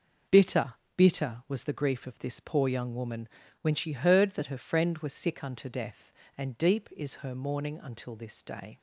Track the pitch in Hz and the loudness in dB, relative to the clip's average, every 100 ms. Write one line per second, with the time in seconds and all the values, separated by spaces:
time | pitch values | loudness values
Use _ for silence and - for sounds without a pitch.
0 | _ _ _ 196 185 165 123 - _ - | _ _ _ 6 8 2 0 -10 _ 6
1 | 185 - 135 117 - 139 - 135 143 127 | 6 6 -4 -6 -6 -4 -4 -2 -2 -2
2 | - - 120 - - 147 135 127 123 120 | -8 -8 -8 -8 -2 0 2 0 -4 -6
3 | 123 117 117 - - _ 160 151 160 127 | -6 -6 -10 -16 -20 _ -2 -2 -4 0
4 | 170 185 202 165 131 135 - 160 175 160 | 6 6 4 0 -6 -8 -2 2 2 0
5 | 151 - 165 - 139 127 131 127 107 - | -6 -4 -4 -4 -8 -6 -6 -6 -6 -10
6 | - _ - - 135 117 170 214 - - | -20 _ -20 -8 -8 2 2 2 -2 -8
7 | 143 - 135 127 139 143 147 151 123 113 | -8 -6 -8 -6 -4 -4 -4 -8 -10 -10
8 | - 110 113 - - 117 101 123 | -10 -10 -12 -12 -12 -12 -12 -16